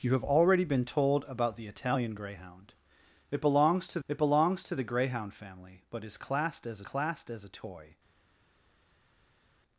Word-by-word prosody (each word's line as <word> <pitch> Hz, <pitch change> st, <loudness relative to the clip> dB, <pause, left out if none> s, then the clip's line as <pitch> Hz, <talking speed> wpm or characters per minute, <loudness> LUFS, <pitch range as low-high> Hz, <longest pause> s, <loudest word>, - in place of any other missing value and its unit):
You 125 Hz, 0 st, +2 dB
have 130 Hz, -3 st, +2 dB
already 175 Hz, +6 st, +6 dB
been 140 Hz, -7 st, +1 dB
told 140 Hz, +2 st, +1 dB
about 120 Hz, -5 st, -2 dB
the 115 Hz, -2 st, -10 dB
Italian 120 Hz, 0 st, -2 dB
greyhound. 95 Hz, -2 st, -13 dB, 0.6 s
It 145 Hz, -, -3 dB
belongs 150 Hz, +5 st, +4 dB
to 170 Hz, -, -4 dB
it 145 Hz, -, -4 dB
belongs 155 Hz, +5 st, +3 dB
to -, -, -5 dB
the 130 Hz, -, -2 dB
greyhound 120 Hz, -3 st, -2 dB
family 95 Hz, -2 st, -17 dB
but 115 Hz, -2 st, -8 dB
is 110 Hz, -1 st, -8 dB
classed 150 Hz, 0 st, -3 dB
as 110 Hz, -3 st, -8 dB
classed 145 Hz, +6 st, -4 dB
as 110 Hz, -4 st, -10 dB
a -, -, -15 dB
toy. -, -, -14 dB
125 Hz, 160 wpm, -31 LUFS, 105-145 Hz, 0.6 s, already